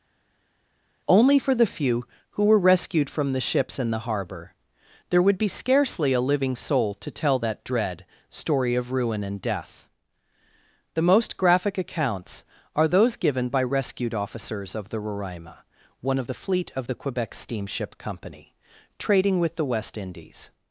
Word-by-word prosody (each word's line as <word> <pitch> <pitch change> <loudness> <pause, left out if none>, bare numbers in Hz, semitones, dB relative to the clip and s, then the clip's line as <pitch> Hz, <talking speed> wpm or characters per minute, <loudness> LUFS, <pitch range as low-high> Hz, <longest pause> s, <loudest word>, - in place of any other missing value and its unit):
Only 255 +9 +7
for 270 -1 +3
the 235 0 +5
few 125 - -1 0.3
who 205 - -1
were 215 0 +7
rescued 180 -5 +3
from 140 -3 -1
the 130 - 0
ships 130 - 0
in 120 -3 0
the 110 0 -3
harbor 100 -6 -5 0.6
there 175 0 +5
would 195 0 +4
be 215 - +1
scarcely 235 - +2
a 125 - +2
living 135 -1 0
soul 120 -6 0
to 100 - -9
tell 140 -5 +1
that 115 -2 -3
dread 95 -7 -3 0.2
story 130 -5 0
of 125 0 -2
ruin 115 -5 -1
and 100 -1 -6
death. - - -5 1.1
The 160 - 0
most 190 +7 +4
graphic 185 +2 +3
accounts 140 - -3 0.3
are 155 +1 +4
those 215 +8 +4
given 125 -3 0
by 130 0 +1
rescued 125 -2 -2
officers 100 -1 -5
of 105 -1 -7
the 110 - -4
Roraima, 95 -5 -8 0.4
one 135 +1 0
of 125 - -5
the 130 - -5
fleet 180 -2 -2
of 130 -2 -5
the 130 - -3
Quebec 120 -5 -5
Steamship 100 -4 -6
Company, - - -10 0.4
trading 195 -2 +3
with 170 -1 -1
the 155 -4 -1
West 110 -3 -3
Indies. 95 -3 -11
130 Hz, 160 wpm, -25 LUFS, 110-180 Hz, 1.1 s, Only